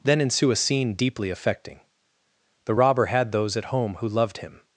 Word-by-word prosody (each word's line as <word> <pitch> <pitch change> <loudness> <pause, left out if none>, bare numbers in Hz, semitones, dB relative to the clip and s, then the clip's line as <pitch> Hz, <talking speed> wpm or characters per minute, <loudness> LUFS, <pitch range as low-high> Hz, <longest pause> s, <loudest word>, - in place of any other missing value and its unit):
Then 145 +2 +4
ensue 130 0 +3
a - - 0
scene 125 0 +1
deeply 110 -3 -2
affecting. 90 - -5 0.8
The 110 - -1
robber 130 +2 +4
had 125 -2 0
those 105 -1 -1
at 110 - -4
home 120 -8 -3
who 115 - -5
loved 110 -1 -1
him. - - -16
120 Hz, 190 wpm, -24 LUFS, 105-130 Hz, 0.8 s, Then